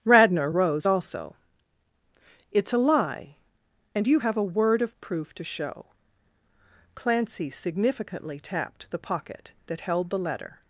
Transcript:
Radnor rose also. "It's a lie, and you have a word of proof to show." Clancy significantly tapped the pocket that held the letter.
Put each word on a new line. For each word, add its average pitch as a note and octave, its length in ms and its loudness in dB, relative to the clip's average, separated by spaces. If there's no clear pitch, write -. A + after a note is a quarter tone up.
Radnor G3+ 460 6
rose D#3+ 400 2
also. F3 500 -2
"It's G3+ 220 0
a A#3+ 40 2
lie, A#3+ 600 0
and G#3 120 0
you D4 140 4
have A3 180 -2
a G#3+ 60 0
word A3 380 2
of A#3 200 -6
proof E3 340 -6
to - 80 -12
show." - 440 -8
Clancy A#3 540 -2
significantly F3 920 -4
tapped - 520 -8
the F3 60 -6
pocket - 560 -8
that E3 140 -8
held F3 280 -2
the F#3+ 100 -2
letter. E3+ 400 -6